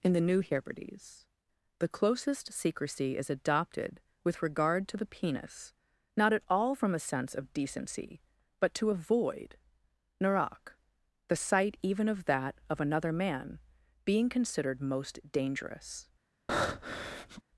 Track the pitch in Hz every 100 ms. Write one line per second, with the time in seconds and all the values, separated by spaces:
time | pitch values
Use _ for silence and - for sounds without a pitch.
0 | 185 175 170 190 - 139 - - - -
1 | - - _ _ _ _ _ _ 170 -
2 | 208 247 - 277 - - 170 - 147 -
3 | 135 131 135 139 - 147 175 - - -
4 | _ _ 175 - 160 147 156 180 196 208
5 | 214 - 175 135 - - - _ _ _
6 | _ - 214 214 - 185 240 277 202 165
7 | - 135 - - 135 147 139 - - -
8 | - - _ _ _ _ 185 - 214 190
9 | 156 233 170 - 50 - _ _ _ _
10 | _ _ 190 196 156 - - - _ _
11 | _ _ - 170 - 196 202 - 190 196
12 | 214 202 170 135 131 - - 156 147 156
13 | 165 165 196 131 - - - _ _ _
14 | - 208 240 247 233 - 139 131 135 135
15 | 135 - 147 143 135 135 - - - -
16 | - _ _ _ - - - - - -
17 | - - - - _